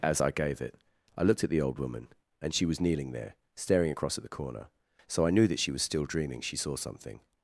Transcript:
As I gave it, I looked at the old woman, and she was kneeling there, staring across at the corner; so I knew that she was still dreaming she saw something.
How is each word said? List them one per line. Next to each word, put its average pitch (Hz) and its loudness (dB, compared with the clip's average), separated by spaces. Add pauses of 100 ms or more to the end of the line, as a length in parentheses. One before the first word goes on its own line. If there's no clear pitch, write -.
As 78 2
I 69 4
gave 71 -2
it, 60 -8 (420)
I - 2
looked 110 4
at 92 -2
the 80 2
old 67 -2
woman, 60 -6 (320)
and 78 -4
she - 2
was 82 0
kneeling 76 0
there, 58 -10 (180)
staring 85 2
across 71 -4
at - -10
the - -14
corner; 62 -10 (380)
so 82 2
I 85 4
knew 107 8
that 80 0
she - -2
was 67 -4
still 76 0
dreaming 71 -4
she - -8
saw 69 -4
something. 53 -10 (240)